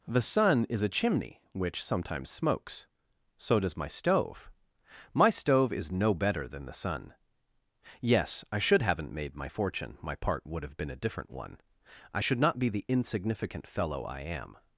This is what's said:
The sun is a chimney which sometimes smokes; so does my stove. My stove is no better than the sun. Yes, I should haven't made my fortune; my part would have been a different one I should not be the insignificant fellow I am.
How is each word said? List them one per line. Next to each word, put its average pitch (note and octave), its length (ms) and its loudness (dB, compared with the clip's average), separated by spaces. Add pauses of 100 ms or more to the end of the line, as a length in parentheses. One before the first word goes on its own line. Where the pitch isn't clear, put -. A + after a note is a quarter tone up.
The A#2+ 140 4
sun D#3+ 480 4
is A2 120 0
a G#2 80 2
chimney E3 520 0 (120)
which F2+ 300 -2
sometimes E2+ 460 -2
smokes; - 580 -2 (500)
so - 220 2
does F#2+ 160 0
my D2+ 120 -4
stove. - 640 0 (640)
My F3+ 160 6
stove C3+ 440 4
is E2+ 180 -4
no G2+ 220 4
better D#2+ 340 0
than C#2 180 -10
the B1+ 80 -10
sun. D2 400 -4 (880)
Yes, A#2 520 2
I G#2 80 -2
should - 220 4
haven't E2 300 0
made D2 240 -6
my C#2 140 -8
fortune; - 520 -4
my D2 140 -6
part D#2 300 -4
would D#2 180 -6
have C#2+ 140 -12
been D2+ 120 -4
a C2 60 -8
different - 340 -6
one G1+ 300 -12 (540)
I G2+ 80 -2
should A#2 200 0
not C#3+ 200 2
be B2+ 100 2
the G2+ 180 -2
insignificant A2 800 -2
fellow D2+ 380 -4
I C2+ 160 -8
am. C2+ 380 -8 (180)